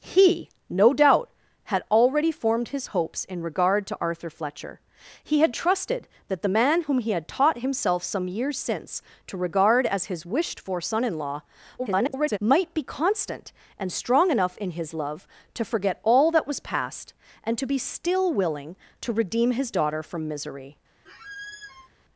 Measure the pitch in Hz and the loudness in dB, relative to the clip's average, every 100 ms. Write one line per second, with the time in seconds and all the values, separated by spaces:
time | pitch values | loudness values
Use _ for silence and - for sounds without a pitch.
0 | - 359 381 175 - _ _ 180 220 247 | 2 6 6 4 -8 _ _ 4 6 8
1 | 294 180 - _ _ _ - 254 - 220 | 6 6 0 _ _ _ -4 -4 2 4
2 | 247 294 330 - 226 226 233 277 - 185 | 4 4 0 0 0 0 -2 -6 -2 -2
3 | 160 - - 180 165 151 180 202 196 208 | -2 -6 -8 -6 -4 0 2 2 -2 -4
4 | 170 165 170 - 147 - - - _ _ | -4 -4 -8 -8 -8 -8 -14 -14 _ _
5 | - - - 294 302 - 339 381 - 139 | -20 -20 0 2 2 2 0 0 -2 -4
6 | - _ _ 185 196 202 254 339 311 254 | -6 _ _ -4 0 2 2 2 2 0
7 | 220 185 156 - 285 240 254 262 202 180 | 0 -2 -4 2 2 2 -4 -2 0 0
8 | - 196 185 190 269 - - 185 - - | -2 -4 -2 -2 -4 -4 -4 -4 -6 -14
9 | - - - 185 180 190 202 247 247 196 | -14 -20 -12 -4 0 4 4 4 2 -2
10 | - 170 175 247 - - - 180 - 220 | -4 -8 -2 -2 -2 -8 -6 -4 -2 -2
11 | 247 160 143 143 _ _ - - 247 185 | -2 -2 -4 -6 _ _ -20 -8 -2 0
12 | 254 262 302 208 214 302 359 - 254 - | 0 -2 -2 0 2 2 2 -6 -6 -2
13 | 339 440 - 147 - _ - - 185 - | 0 0 -6 -8 -12 _ -20 -8 -6 -6
14 | - 262 370 247 185 - 190 160 160 160 | 2 4 4 2 0 -2 -6 -4 -6 -4
15 | 147 156 _ - _ - 226 214 190 175 | -6 -6 _ -20 _ -6 -4 0 -2 0
16 | 214 247 311 311 247 285 - 160 127 - | 4 6 6 2 0 -8 -4 -4 -4 -8
17 | - _ _ - - 233 247 269 - - | -18 _ _ -10 -6 -4 -2 -2 -4 -6
18 | 339 370 370 240 175 147 143 185 - _ | -2 0 2 0 0 -2 -10 -16 -20 _
19 | - 214 190 226 240 233 262 190 151 156 | -4 -2 0 2 2 0 -2 0 0 -2
20 | 156 170 156 147 147 139 135 147 _ _ | -6 -6 -4 -6 -8 -10 -14 -20 _ _
21 | - - 855 807 831 831 807 1077 1047 _ | -20 -20 -16 -16 -16 -16 -20 -20 -20 _
22 | _ | _